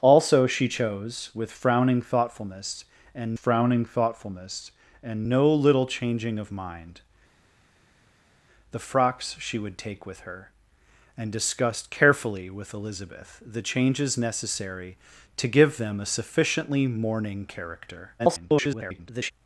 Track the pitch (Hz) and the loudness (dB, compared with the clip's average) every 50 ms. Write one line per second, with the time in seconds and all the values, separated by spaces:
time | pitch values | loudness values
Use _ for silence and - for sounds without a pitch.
0 | - 131 139 160 151 - 156 135 127 123 - - 131 120 - - 123 110 101 98 | 10 10 10 8 8 6 6 6 6 4 2 0 -2 -2 0 -2 -2 -2 -2 -4
1 | 101 117 123 - - - _ 107 113 104 - - - 127 120 123 127 131 127 123 | -8 -8 -10 -10 -14 -10 _ -8 -8 -8 -8 -2 2 2 4 4 4 4 2 2
2 | 117 - - 120 120 120 - - 110 98 95 95 101 - - - - _ _ _ | 0 0 0 0 0 0 -4 -10 -12 -10 -10 -10 -10 -10 -12 -12 -16 _ _ _
3 | _ - _ 123 117 113 113 - - 127 117 113 120 123 123 120 117 - - 120 | _ -18 _ -8 -6 -6 -6 -2 2 2 4 4 4 4 4 2 0 0 0 0
4 | 113 117 113 - - 104 95 90 92 95 - - - - _ _ _ _ _ _ | 0 0 -2 -6 -12 -12 -12 -12 -12 -12 -14 -14 -14 -16 _ _ _ _ _ _
5 | - 117 110 107 110 113 123 131 143 151 156 151 139 147 143 131 131 131 - - | -12 -8 -6 -4 -2 2 2 4 6 4 4 6 6 6 6 6 2 0 -4 -4
6 | 123 120 117 113 110 117 110 107 104 - 101 98 92 90 85 85 82 85 87 - | -2 -2 -2 -2 -4 -4 -4 -6 -8 -8 -10 -10 -10 -10 -12 -12 -16 -18 -20 -20
7 | _ _ _ _ _ _ _ _ _ _ _ _ _ _ _ _ _ _ _ _ | _ _ _ _ _ _ _ _ _ _ _ _ _ _ _ _ _ _ _ _
8 | _ _ _ _ _ _ _ _ _ _ _ _ _ _ - 117 - - - 135 | _ _ _ _ _ _ _ _ _ _ _ _ _ _ -12 -12 -10 -2 2 2
9 | 127 123 - - - - - - - - - 113 104 104 92 - - 110 101 - | 2 2 0 -4 -12 -12 -12 -10 -10 -8 -6 -6 -6 -8 -10 -10 -10 -12 -12 -10
10 | - 98 92 - - 92 90 92 98 - _ _ _ _ _ _ _ _ _ _ | -12 -16 -16 -14 -14 -14 -14 -16 -18 -20 _ _ _ _ _ _ _ _ _ _
11 | _ _ _ - 113 107 104 113 - - - - 127 117 110 - - - - - | _ _ _ -10 -8 -6 -4 -4 -4 -4 0 0 0 0 0 -4 -10 -12 0 6
12 | 147 143 139 - - 117 101 95 92 92 95 101 101 - - 104 101 107 104 101 | 6 6 6 6 0 -6 -6 -6 -10 -10 -10 -12 -12 -10 -10 -8 -8 -8 -8 -10
13 | 104 87 - - - - - - - 120 107 113 101 - - 131 127 131 135 139 | -12 -12 -14 -18 -18 -20 -20 -20 -20 -10 -8 -8 -6 -2 0 2 2 2 2 2
14 | 143 135 - 123 117 117 107 - - 104 - - 104 95 92 92 90 92 92 _ | -2 -2 -2 -2 -2 -2 -4 -6 -6 -6 -6 -6 -6 -8 -8 -10 -12 -14 -16 _
15 | _ - - - - _ _ - - 123 107 143 156 147 - - 113 107 104 101 | _ -20 -20 -20 -20 _ _ -6 -4 2 6 6 6 6 6 -4 -4 -4 -4 -4
16 | 101 - - - 110 - - - 160 - - 160 156 143 143 139 135 131 120 110 | -4 -4 -6 -6 -6 -2 0 0 0 0 -2 -4 -4 -2 0 0 0 0 -2 -2
17 | 113 110 110 110 107 104 98 101 98 - - - 87 82 85 - - - 87 85 | -2 -2 -2 -2 -4 -4 -6 -8 -10 -10 -12 -12 -12 -12 -12 -14 -16 -18 -16 -18
18 | 90 - _ - 120 170 - - 85 87 151 143 - 147 131 110 107 92 92 87 | -18 -20 _ 2 2 2 2 2 0 0 2 2 2 -2 -4 -6 -8 -10 -12 -12
19 | 87 - 117 123 120 - _ _ _ | -14 -10 -8 -6 -6 -8 _ _ _